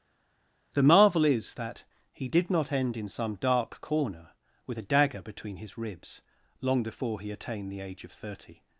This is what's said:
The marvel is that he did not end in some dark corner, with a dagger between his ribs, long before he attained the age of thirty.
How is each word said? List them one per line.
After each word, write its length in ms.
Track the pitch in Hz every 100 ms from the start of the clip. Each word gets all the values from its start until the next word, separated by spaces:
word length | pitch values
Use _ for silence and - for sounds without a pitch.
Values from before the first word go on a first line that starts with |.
| _ _ _ _ _ _ _
The 80 | -
marvel 440 | 135 175 208 170 151
is 280 | 120 107
that 300 | - 113 - - _ _
he 140 | _ 127
did 200 | 160 175
not 240 | 175 143
end 240 | 139 127 113
in 100 | 104
some 280 | - 110
dark 480 | 104 131 127 113 -
corner, 480 | - 156 131 82 85 _ _ _ -
with 120 | 113
a 60 |
dagger 380 | 98 143 139 98
between 360 | 87 - 107 90
his 200 | 104 -
ribs, 440 | 113 87 - - _ _ _ _
long 200 | 131 131
before 380 | 110 - 123 104
he 120 | 104
attained 420 | 104 - 110 98
the 80 | 98
age 240 | 95 95
of 60 | -
thirty. 500 | - 107 98 - 87 _